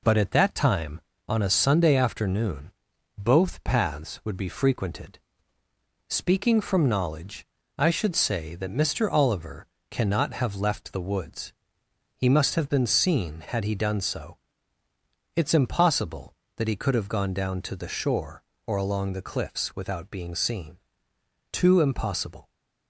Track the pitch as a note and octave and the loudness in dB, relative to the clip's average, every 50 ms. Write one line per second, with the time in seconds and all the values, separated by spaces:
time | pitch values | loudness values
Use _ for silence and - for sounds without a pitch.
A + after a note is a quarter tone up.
0 | _ A#2 A2 G#2+ G2+ - - C#3 F#3 G3+ _ - - C3 G2+ E2+ D#2+ D2+ D2+ D#2 | _ 4 4 4 2 2 4 2 2 2 _ 0 2 2 2 2 -2 -6 -8 -10
1 | _ _ _ _ _ - A2+ A2 G#2 F#2+ - - - C#3 D3 E3+ E3+ D#3+ C#3+ C3 | _ _ _ _ _ -2 0 0 2 0 0 0 2 2 4 4 4 4 4 4
2 | B2+ A#2 - - A2 F#2+ F#2 G2+ A#2 G2+ D2 C#2 D2 F2+ _ _ _ _ _ _ | 2 0 0 -2 -2 0 0 0 0 -2 -4 -6 -10 -16 _ _ _ _ _ _
3 | _ _ _ - G2 A2+ B2+ D#3+ F#3+ F3+ - - _ - A#2 A#2+ F#2+ E2 C#2+ D2 | _ _ _ -4 2 4 4 4 4 2 -2 -6 _ 2 2 2 2 0 -2 -8
4 | D#2+ - - - _ A2 G2 F#2 G2 F2 - - - C3+ C3 - G2 F2+ E2+ - | -12 -12 -14 -8 _ -6 -4 -4 -4 -6 -2 2 2 2 2 2 -4 -6 -4 -8
5 | F2+ - - _ _ _ _ _ _ _ _ _ _ _ _ _ _ _ _ _ | -12 -14 -16 _ _ _ _ _ _ _ _ _ _ _ _ _ _ _ _ _
6 | _ _ - - - - F#3 F#3+ - A#3+ A3+ A3 - - - F3+ D#3 B2+ G#2+ G2 | _ _ -8 -4 2 2 0 2 4 2 2 2 2 2 2 4 4 4 2 2
7 | F2+ D#2+ D#2 D#2+ E2+ G2 - - - _ _ _ _ _ _ - C#3 E3 E3+ - | 0 -2 -4 -8 -10 -12 -14 -16 -18 _ _ _ _ _ _ 0 0 0 2 0
8 | - G3 E3 - - - G2+ E2+ D#2+ D#2 E2+ F2+ F#2+ F#2+ G2+ C3 D#3 - - - | -2 0 0 0 0 0 -2 -2 -2 -6 -8 -6 -6 -4 0 0 0 0 0 -2
9 | A3+ F#3+ - D#3 C#3+ B2+ G#2+ F2 D#2 D2 - - - _ _ _ _ _ - - | -2 2 4 4 4 4 2 0 -4 -10 -12 -14 -16 _ _ _ _ _ -2 0
10 | A2+ G2+ G2+ A2 C#3 D3+ B2 - C3 A2 G2+ G2 G2+ G#2 G2+ - _ - - G2 | 0 2 2 0 0 -2 -2 -2 -2 -2 -2 0 0 0 0 -2 _ -8 -6 -6
11 | F2 F#2 G2+ F#2+ E2 D#2 - - - - _ _ _ _ _ _ _ _ _ _ | -2 -2 -2 -2 -4 -6 -10 -12 -12 -14 _ _ _ _ _ _ _ _ _ _
12 | _ _ _ _ B2+ B2 C3+ D3+ C#3 - - E3+ D3+ - C#3+ C3+ B2+ A#2 - - | _ _ _ _ 4 6 6 6 4 2 0 -2 0 2 2 2 2 2 0 0
13 | - F#3 F3 B2 F2+ D#2+ D2+ E2 - - - A#2 G2+ G#2 G#2+ F#2+ G#2+ G#2+ G#2+ G2+ | 2 2 2 2 0 -2 -6 -10 -8 -4 -2 -2 0 0 0 0 0 0 0 0
14 | F#2+ - - - D2+ E2 - _ _ _ _ _ _ _ _ _ _ _ _ _ | -2 -4 -6 -8 -10 -12 -16 _ _ _ _ _ _ _ _ _ _ _ _ _
15 | _ _ _ _ _ _ _ E3+ D3+ - - D3+ C3 - - - F3 E3+ - - | _ _ _ _ _ _ _ -2 0 4 4 2 2 2 2 2 2 4 4 0
16 | G#2 D#2+ D2+ C#2+ - - _ _ _ _ _ - A2+ A2 G#2+ - - C#3 B2 A#2 | -4 -4 -6 -10 -12 -14 _ _ _ _ _ -4 -2 -2 -2 0 0 0 0 0
17 | G2+ G2+ - G#2 G2 F#2+ F#2 F#2+ F#2+ F#2+ F#2 F#2 - - G2 F2+ F2 E2+ - - | -2 -2 -2 -2 -2 -2 -2 -2 -2 -2 -4 -4 -6 -6 -8 -8 -8 -8 -8 -4
18 | - C#3+ B2+ F#2 D#2 D2+ - - _ _ _ _ _ - G#2+ G2 G2 G2 G2+ G2 | -2 -2 -2 -2 -4 -6 -14 -18 _ _ _ _ _ -4 -2 -2 0 0 -2 -2
19 | G2 G2 F#2 F#2 - - - C3 G#2 - _ - - - - - G2 - F#2+ E2+ | -2 -2 -4 -6 -8 -6 -4 -4 -4 -4 _ -8 -8 -6 -6 -8 -6 -6 -6 -6
20 | F2+ - - F#2+ F2 E2+ E2+ - - - A#2+ G2 E2 D2+ E2+ _ _ _ _ _ | -8 -8 -8 -8 -6 -6 -4 -4 -4 -4 -4 -6 -8 -10 -16 _ _ _ _ _
21 | _ _ _ _ _ _ _ _ _ _ - - F3 F3+ F#3 F3+ D3+ C#3 B2+ - | _ _ _ _ _ _ _ _ _ _ -2 2 4 6 6 6 4 2 0 0
22 | - G#2 F#2 - - F2 - - - _ _ _ _ _ _ _ _ | -2 -2 -2 -4 -6 -8 -10 -14 -20 _ _ _ _ _ _ _ _